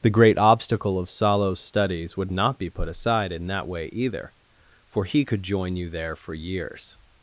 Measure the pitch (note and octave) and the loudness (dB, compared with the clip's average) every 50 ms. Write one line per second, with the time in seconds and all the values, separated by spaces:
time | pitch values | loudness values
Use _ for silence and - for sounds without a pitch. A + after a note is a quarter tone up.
0 | - A2+ G#2 A2 A2+ A2 G2+ - G#2 G#2+ A2+ A2+ - - A#2 G#2 - G2+ F#2+ F#2 | 4 4 6 8 8 8 8 8 6 6 6 6 4 -4 -4 -2 0 -2 -2 -2
1 | F2+ - - - G#2+ G#2 G2+ G2+ G2+ F#2+ F#2 - - - - G#2 G2+ F#2 F2+ E2 | -4 -6 -4 0 2 2 4 4 2 0 -2 -4 -8 -4 0 0 0 0 -2 -4
2 | E2 E2+ - F#2+ F#2+ F#2+ F#2 F#2 G2+ B2+ C#3 _ F#2+ E2+ _ - F2 E2 E2 - | -6 -8 -6 -6 -4 -4 -2 0 0 0 0 _ -8 -8 _ -4 -4 -4 -4 -4
3 | - A#2 A#2 A2 G2+ F2+ F2 E2 E2+ F2+ G2 G2 C2+ D#2 F2+ E2 D#2+ C#2+ - A2 | -2 0 0 0 0 -4 -6 -6 -6 -4 -4 -4 -4 -6 -6 -6 -8 -6 -4 -4
4 | B2+ B2+ F#2+ C2 G1+ - _ _ _ _ _ _ _ _ _ _ _ _ - G#2+ | -4 -2 -4 -6 -10 -12 _ _ _ _ _ _ _ _ _ _ _ _ -4 -4
5 | F#2+ F#2 - D3+ C#3 - A#2 G2+ F#2 F2+ G2+ F#2+ F#2 F2+ F2+ F2+ F2 E2+ E2 E2 | -2 2 0 0 2 2 -2 -4 -2 -2 -2 -2 -2 -2 -4 -4 -4 -6 -6 -6
6 | E2 E2 D#2+ - - - D#2+ D#2 D#2 F2 F#2 F#2 E2 - - - - - - - | -6 -6 -8 -10 -10 -10 -10 -8 -6 -6 -6 -6 -6 -8 -10 -12 -16 -16 -16 -20
7 | _ _ _ _ | _ _ _ _